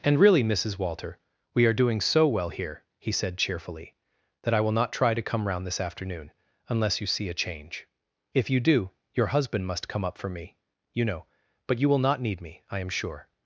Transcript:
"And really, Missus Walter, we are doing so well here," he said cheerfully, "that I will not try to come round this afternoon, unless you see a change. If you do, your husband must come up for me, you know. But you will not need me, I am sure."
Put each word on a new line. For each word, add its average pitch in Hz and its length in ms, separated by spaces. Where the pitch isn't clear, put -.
"And 147 160
really, 185 220
Missus 107 380
Walter, 85 380
we 120 120
are 113 80
doing 117 280
so 160 260
well 98 220
here," - 340
he - 140
said 92 260
cheerfully, 82 560
"that 113 120
I 110 80
will 110 100
not 113 200
try 117 220
to 113 80
come 107 260
round 92 200
this - 140
afternoon, 87 500
unless 110 300
you 101 80
see 101 220
a 85 60
change. 78 520
If 127 160
you 131 100
do, 120 300
your 113 140
husband 120 400
must 90 220
come 101 160
up 90 120
for 101 120
me, 90 260
you 117 120
know. 90 200
But 123 100
you 135 100
will 139 120
not 131 200
need 104 220
me, 82 300
I 98 80
am 92 100
sure." 80 380